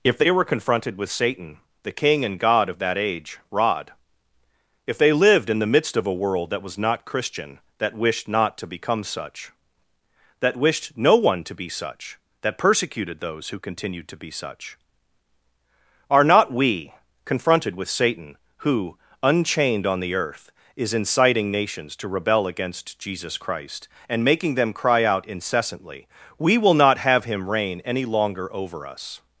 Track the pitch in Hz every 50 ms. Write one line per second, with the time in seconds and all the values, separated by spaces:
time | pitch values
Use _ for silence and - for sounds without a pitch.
0 | _ 127 117 - 151 165 180 185 170 - 151 113 - - 120 113 - 123 101 92
1 | 101 - - - 123 120 127 - 87 78 76 _ _ _ _ _ _ 104 - -
2 | 147 147 151 147 131 104 98 85 113 113 117 117 101 92 87 87 98 90 90 98
3 | 104 104 90 85 78 - - - _ _ 101 98 113 113 90 76 71 - - _
4 | _ _ _ _ _ _ _ _ _ _ _ _ _ _ _ _ _ - 113 -
5 | 147 151 151 147 185 208 208 165 104 110 110 110 107 107 120 156 160 - - 117
6 | 95 101 92 90 98 98 95 90 85 80 101 95 95 95 90 101 104 110 117 -
7 | _ - - 131 120 - - - 76 71 69 - _ _ _ _ 107 104 110 110
8 | 113 117 113 - - - 104 110 110 104 - - - 82 90 85 - - 117 110
9 | 98 - - 90 78 73 _ - - - _ _ _ _ _ _ _ _ _ _
10 | _ _ _ _ _ _ _ _ 127 127 - 123 135 160 156 - - - _ 110
11 | 117 151 208 240 220 135 95 87 80 - - 87 90 85 - - - 71 60 _
12 | - - - _ _ _ _ _ - 107 107 - - 190 214 - 185 147 - 120
13 | 98 85 85 78 87 85 78 78 76 - - 95 - 101 90 - - 98 90 85
14 | 78 - - 76 - 80 - - - 69 62 _ - - - _ _ _ _ _
15 | _ _ _ _ _ _ _ _ _ _ _ _ _ _ _ _ _ _ _ _
16 | _ _ 139 139 143 151 175 208 - - 127 120 135 127 104 85 73 67 - _
17 | _ _ _ _ _ - 147 123 - 160 165 165 - 110 90 90 92 - - -
18 | 127 117 117 85 80 73 71 _ _ _ _ _ - 147 139 110 95 82 - _
19 | _ _ _ _ - 135 156 175 165 - - 160 143 131 113 101 92 98 95 92
20 | 92 90 90 95 85 76 69 - _ - _ _ _ _ _ - 120 101 113 113
21 | 104 - - 135 127 127 120 113 104 101 98 104 104 101 - 95 78 73 - -
22 | - 98 95 95 80 107 110 110 98 92 87 - 95 90 87 - - - - _
23 | - 101 95 - 85 80 - - - - 87 80 71 71 - - - _ _ -
24 | - - 120 113 113 135 156 165 190 160 131 127 120 110 104 - - 127 120 117
25 | 113 107 98 95 - 104 101 90 - - - 120 113 - - - - 82 69 69
26 | - _ _ - - - - _ 127 156 220 240 214 196 170 147 143 135 127 117
27 | - 135 127 123 110 117 110 98 95 95 107 110 104 95 90 87 - 127 120 131
28 | 131 117 110 107 107 104 95 92 92 - - 98 95 87 85 78 71 69 65 -
29 | - - - - _ _ _ _